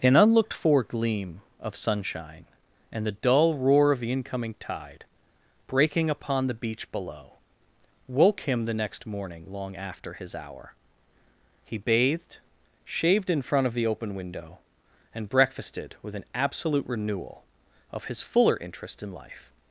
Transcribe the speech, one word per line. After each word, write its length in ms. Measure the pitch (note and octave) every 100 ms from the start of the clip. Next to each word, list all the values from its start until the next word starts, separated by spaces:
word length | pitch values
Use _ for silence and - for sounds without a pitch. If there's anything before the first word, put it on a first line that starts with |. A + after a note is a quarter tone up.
An 120 | B2+
unlooked 400 | C3+ G#3+ A3+ A3
for 260 | - D#3+ C#3+
gleam 600 | A2+ A#2 A#2 G#2+ F#2 E2 _ _
of 160 | A2+
sunshine 720 | - - G#2 G2 E2+ D#2 D#2 - _ _ _ _
and 140 | A2+
the 60 | G#2+
dull 420 | G2+ B2+ C3+ E3
roar 380 | D3 C3 C#3+ D3
of 80 | C3
the 120 | A#2
incoming 440 | C3 B2+ B2+ A2+ A2
tide 460 | - F2 D2 D2 - _ _ _ _ _ -
breaking 420 | C3 D#3 E3+ D#3+
upon 380 | C#3+ - C3+ C3
the 80 |
beach 360 | A2+ A#2 A2 -
below 460 | G#2 F2+ D2 C2+ - _ _ _ _ _ _ -
woke 340 | B2+ F#3+ G#3
him 240 | - B2
the 80 | A2+
next 320 | A2 G#2+ -
morning 380 | A2+ G2+ F#2+ E2+ E2
long 280 | G2 G2
after 380 | F2 F#2+ - F2+
his 200 | E2 F2+
hour. 400 | E2 D2 C2+ - _ _ _ _ _ _ _ _ _
He 140 | _ A2
bathed, 640 | A#2+ A2+ C3 E3 _ - _ _ _ _
shaved 460 | - - E3 G#3 F#3+
in 140 | D#3
front 240 | - C#3 C3
of 80 |
the 100 | A#2+
open 300 | A2+ G#2+ G#2
window, 420 | G2 F2+ F2 E2 F2 _ _ _ _ _
and 160 | A#2 G#2+
breakfasted 640 | C3 C3 - - - D2 -
with 140 | G#2+
an 100 | G2+ -
absolute 520 | B2+ C#3 - E3 C#3+ C#3
renewal 560 | A#2 G#2+ G2 C#2+ - _ _ _ _ _
of 120 | -
his 160 | - A#2+
fuller 360 | - A#3+ G#3+ A#2
interest 440 | F#2 - - -
in 80 | G#2
life. 400 | E2 B1 - - _ _